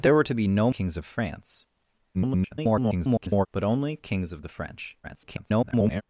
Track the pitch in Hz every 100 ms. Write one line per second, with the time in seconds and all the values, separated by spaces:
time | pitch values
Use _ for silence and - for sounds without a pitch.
0 | 127 151 139 120 104 98 113 - 92 82
1 | - - 101 - - - - _ _ _
2 | _ - 131 180 185 - 151 110 120 90
3 | 107 117 - 101 95 98 101 123 143 156
4 | - 95 87 82 80 - 85 - - -
5 | - - - - - 107 120 117 107 104